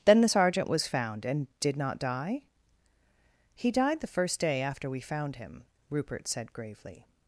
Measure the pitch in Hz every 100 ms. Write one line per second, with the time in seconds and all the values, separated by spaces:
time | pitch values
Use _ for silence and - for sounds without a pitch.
0 | - 220 233 208 180 185 - 156 - 135
1 | 113 107 123 147 135 _ 147 139 135 -
2 | 131 127 160 277 _ _ _ _ _ _
3 | _ _ _ _ _ - 240 247 269 320
4 | 226 - 180 - 165 135 135 139 139 131
5 | - 151 147 123 92 - - _ _ 147
6 | - 123 - 123 113 - 110 104 - 85
7 | _ _